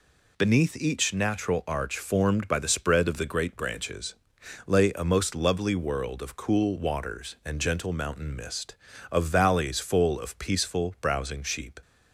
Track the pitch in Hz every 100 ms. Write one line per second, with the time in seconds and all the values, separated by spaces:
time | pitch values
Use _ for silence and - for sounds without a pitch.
0 | _ _ _ _ 101 120 165 - 156 143
1 | - 95 104 104 - 87 - 73 69 -
2 | - 98 98 101 - 76 71 - - 85
3 | 85 76 78 82 82 - 64 57 - -
4 | - - _ _ - - - 98 98 -
5 | 85 92 101 80 85 92 104 95 76 69
6 | 62 65 71 - - 104 104 90 80 73
7 | 64 57 - - - 76 82 85 92 82
8 | 73 69 78 65 - - - - - -
9 | - 85 82 92 92 90 71 65 - 95
10 | 85 71 60 - - 95 - 90 87 -
11 | 76 69 67 69 69 - 64 - _ _
12 | _